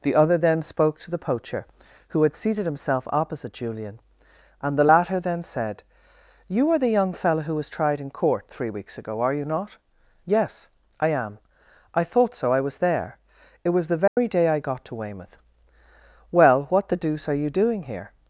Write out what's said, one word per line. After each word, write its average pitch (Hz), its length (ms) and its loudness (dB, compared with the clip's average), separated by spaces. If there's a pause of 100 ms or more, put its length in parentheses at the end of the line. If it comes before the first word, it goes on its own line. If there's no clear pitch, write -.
The 143 140 -2
other 156 220 4
then 160 240 2
spoke 156 380 0
to - 120 -10
the 165 80 -6
poacher, 117 480 -6 (420)
who 156 140 2
had 147 100 4
seated 214 320 -2
himself 139 460 -2
opposite 151 420 -4
Julian, 110 460 -8 (640)
and 143 160 -2
the 147 140 6
latter 175 300 6
then 175 240 -4
said: 110 400 -6 (640)
"You 254 240 0
are 320 80 2
the 240 180 2
young 190 160 0
fellow 160 300 0
who 156 140 -4
was 151 120 -4
tried 147 320 -2
in 139 100 -10
court 135 360 0
three 117 240 -6
weeks 98 260 -8
ago, 113 240 -8
are 131 140 0
you 147 100 -4
not?" 160 320 -6 (500)
"Yes, 202 420 -2 (320)
I 156 80 2
am." 113 300 -2 (560)
"I 170 100 0
thought 240 300 2
so; 123 180 0
I 131 80 4
was 135 160 -4
there. 127 420 -2 (460)
It 175 60 0
was 175 180 0
the 165 140 0
very 226 260 0
day 170 220 2
I 151 100 0
got 135 240 -6
to - 100 -12
Weymouth. 104 440 -12 (920)
Well, 143 340 6
what 185 260 0
the 180 80 0
deuce 151 320 -4
are 143 120 0
you 151 60 -2
doing 196 360 -2
here? 104 280 -10 (180)